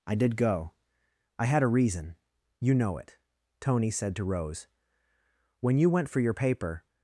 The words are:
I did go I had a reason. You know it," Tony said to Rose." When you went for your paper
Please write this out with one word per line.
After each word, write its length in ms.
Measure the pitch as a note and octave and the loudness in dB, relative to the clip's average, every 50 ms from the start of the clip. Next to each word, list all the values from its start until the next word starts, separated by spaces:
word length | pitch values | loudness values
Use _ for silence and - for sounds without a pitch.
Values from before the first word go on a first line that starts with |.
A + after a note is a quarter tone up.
| _ | _
I 80 | - G#2+ | -4 0
did 200 | G#2+ B2 A#2+ A#2 | 2 2 0 2
go 360 | A2+ A#2+ A2+ G2 E2+ E2 D#2+ _ _ _ _ _ _ _ _ _ _ _ _ _ | 2 0 0 0 -2 -4 -10 _ _ _ _ _ _ _ _ _ _ _ _ _
I 80 | - A2+ | -4 -2
had 160 | A#2+ D3 D3+ | 0 2 2
a 60 | C3+ | 2
reason. 480 | A#2+ A#2 B2+ B2+ A2+ F2+ E2+ D#2 E2 E2 _ _ _ _ _ _ _ _ _ | 4 4 2 2 2 0 -4 -8 -12 -16 _ _ _ _ _ _ _ _ _
You 140 | A#2+ B2+ C3+ | 0 2 2
know 240 | B2+ A#2 G2+ F2 | 2 2 0 -4
it," 220 | C2 - - - _ _ _ _ _ _ _ _ _ | -6 -10 -14 -20 _ _ _ _ _ _ _ _ _
Tony 320 | - C#3 B2+ A#2+ A2+ A2 | -2 0 0 2 0 0
said 240 | G#2+ - G#2+ G2+ F2+ | -2 -4 -4 -4 -4
to 80 | - G2 | -4 -4
Rose." 420 | F#2 F#2+ F2 D#2+ D#2 D#2 - - _ _ _ _ _ _ _ _ _ _ _ _ _ _ _ _ _ _ _ | -2 -2 -2 -4 -6 -8 -12 -16 _ _ _ _ _ _ _ _ _ _ _ _ _ _ _ _ _ _ _
When 180 | - B2 C3 | 0 2 2
you 140 | C#3 D#3+ F3 | 4 4 4
went 180 | E3+ F3+ D3+ - | 4 2 -2 0
for 120 | - C#3 | -2 0
your 120 | A#2+ A#2 | 0 0
paper 540 | A2 - C3+ C3 B2+ - F#2+ E2+ E2 D#2+ _ _ _ _ | 0 0 0 0 0 0 -4 -6 -6 -8 _ _ _ _